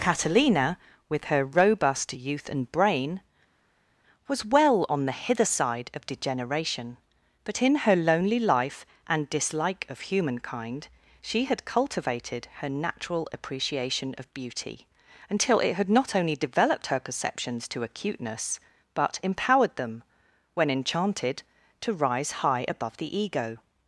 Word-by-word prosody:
Catalina, 180 - +4 0.3
with 150 -2 -2
her 145 -3 +2
robust 170 -2 +4
youth 135 +3 -6
and 130 -4 -4
brain, 180 -2 +2 1.1
was 280 -5 -2
well 280 - +6
on 140 -2 +1
the 130 - -4
hither 240 -3 +3
side 120 -8 0
of 150 - -10
degeneration, 130 -1 -3 0.5
but 210 +4 -4
in 265 +3 +6
her 210 -9 +5
lonely 175 +7 +3
life 135 - +1 0.2
and 155 -3 0
dislike 160 +5 -1
of - - -12
humankind 130 - -4 0.3
she 235 +4 0
had 250 -4 -2
cultivated 125 - -2
her 145 - -6
natural 165 +3 -3
appreciation 135 -1 -3
of 130 - -15
beauty 125 -3 -8 0.4
until 220 +2 +4
it - - +2
had 200 +1 -1
not 250 +1 +4
only 165 -5 +2
developed - - +2
her - - 0
perceptions 120 -1 -4
to 120 - -6
acuteness 115 - -5 0.3
but - - 0
empowered 230 +5 +3
them, 115 -2 -6 0.5
when 160 -4 +2
enchanted, 135 +2 -1 0.4
to 230 - -2
rise 140 -3 -1
high 125 -1 +2
above 115 -1 -5
the 165 +3 -6
ego. 120 - -3
155 Hz, 135 wpm, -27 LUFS, 130-200 Hz, 1.1 s, well